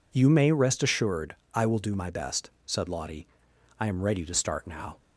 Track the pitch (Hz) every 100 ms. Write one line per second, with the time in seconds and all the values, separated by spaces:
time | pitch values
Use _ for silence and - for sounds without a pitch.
0 | _ 135 131 156 143 156 127 - 135 -
1 | 110 85 78 - _ 117 113 113 104 98
2 | 90 85 67 - - _ - - 90 85
3 | 80 78 - _ _ _ _ _ 110 90
4 | 101 98 80 87 - 76 - 80 - -
5 | _